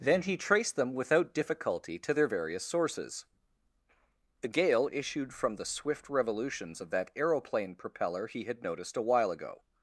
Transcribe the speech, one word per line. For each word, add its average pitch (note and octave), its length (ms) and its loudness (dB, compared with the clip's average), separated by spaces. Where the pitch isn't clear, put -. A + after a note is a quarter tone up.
Then D#3+ 220 4
he F#3+ 120 0
traced G#3 400 2
them C3 200 0
without D#3 360 4
difficulty F2 680 -2
to - 120 -4
their D3 160 4
various F2+ 380 -2
sources. - 640 -2
The B2+ 40 -6
gale C3+ 460 4
issued C3+ 400 -4
from A2 240 -2
the G2+ 80 -8
swift - 440 -6
revolutions A2+ 720 -2
of E2 100 -10
that F#2 260 0
aeroplane B2+ 580 0
propeller F#2+ 520 -4
he A2+ 180 -6
had A#2+ 180 -6
noticed F2 320 -6
a B2+ 60 0
while A2+ 320 4
ago. D2+ 300 -10